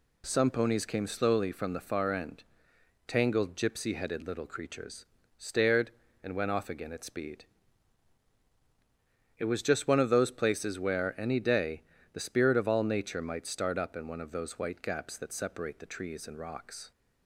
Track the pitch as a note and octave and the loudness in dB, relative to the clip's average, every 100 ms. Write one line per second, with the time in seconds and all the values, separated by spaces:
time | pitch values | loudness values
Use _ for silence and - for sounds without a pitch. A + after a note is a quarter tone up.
0 | _ _ - C3+ C3 A#2 A#2 A2 - A2 | _ _ -2 2 2 2 2 0 0 -2
1 | G2+ - A#2 A2+ F#2+ - F#2+ E2+ - G2+ | -4 0 4 4 2 -2 -4 -4 -2 0
2 | G2 F#2+ D2+ - _ _ _ _ _ _ | 0 0 -4 -12 _ _ _ _ _ _
3 | - B2 A#2+ A2 F#2+ F2+ A2+ - A#2 E2 | -2 2 4 2 0 0 -2 -2 -6 -4
4 | F2 E2 D#2+ E2 D2+ - E2 - - - | -4 -6 -6 -8 -8 -10 -10 -12 -12 -14
5 | - _ _ _ - A#2 A2+ A#2 A#2 _ | -20 _ _ _ -2 4 4 4 2 _
6 | _ _ F#2+ F#2 G2+ G2+ - E2 D#2 E2 | _ _ -8 -2 0 0 -2 -8 -8 -10
7 | - - D2+ D2 - _ _ _ _ _ | -10 -10 -10 -12 -20 _ _ _ _ _
8 | _ _ _ _ _ _ _ _ _ _ | _ _ _ _ _ _ _ _ _ _
9 | _ _ _ _ A2 A#2 - C#3 - C#3 | _ _ _ _ -2 0 4 4 6 4
10 | B2 A#2+ B2 - A2+ G#2 G#2+ F#2 F#2+ F#2 | 6 6 4 2 2 2 -2 -2 0 2
11 | F#2 - A2+ B2+ A2+ A#2 D#2+ D#2 _ _ | 0 -2 0 0 4 2 2 -6 _ _
12 | _ - - B2 C3 A#2+ G#2+ A2 G#2+ G#2+ | _ -10 -2 4 6 6 4 2 4 0
13 | G2 F2+ E2 E2+ - - F#2 F#2 E2+ E2+ | -2 -6 -4 -6 -8 -2 0 0 -4 -6
14 | D#2+ E2 D#2+ E2+ E2 - F2 F2 - D#2+ | -8 -8 -6 -6 -6 -4 -4 -4 -4 -4
15 | - - - - G2 - D#2+ - - - | -6 -12 -10 -6 -6 -4 -8 -8 -14 -8
16 | F2 D#2 - D2+ E2 D2 - - - _ | -8 -8 -10 -10 -8 -10 -12 -16 -18 _
17 | _ _ | _ _